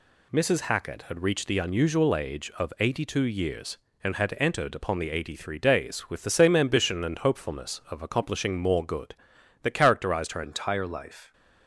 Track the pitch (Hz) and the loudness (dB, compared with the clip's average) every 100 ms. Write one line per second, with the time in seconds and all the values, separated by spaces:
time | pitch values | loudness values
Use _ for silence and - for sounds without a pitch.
0 | _ _ _ 135 160 170 - 107 - 64 | _ _ _ 0 2 0 2 0 0 -14
1 | - 85 95 101 - 98 87 98 156 160 | -12 -2 0 0 0 0 2 2 2 4
2 | 156 85 69 73 - - 85 - 113 135 | 2 2 -2 -6 -10 -6 -6 0 0 0
3 | 151 143 127 101 82 69 - - _ _ | -2 0 0 0 -2 -4 -10 -14 _ _
4 | 98 95 101 - 151 175 71 78 - 90 | -4 0 0 2 0 0 -6 -6 -2 -2
5 | 80 80 80 76 - 78 135 120 - - | 0 -4 -4 -10 -8 0 4 4 0 -12
6 | - 85 104 - 170 170 135 127 - 87 | -8 -8 -4 6 6 8 4 2 2 -2
7 | 85 82 135 127 - 71 - - - 78 | -4 0 0 0 -6 -8 -10 -12 -10 -12
8 | 80 120 - 101 101 90 90 90 82 78 | -2 -2 -2 -4 -2 0 2 2 0 -8
9 | - - _ _ _ _ 120 - 143 107 | -8 -20 _ _ _ _ -6 4 4 6
10 | 98 82 82 90 76 - - 101 92 80 | 0 -2 -2 -6 -8 -6 -4 -2 -4 -8
11 | - - - _ _ _ | -10 -18 -20 _ _ _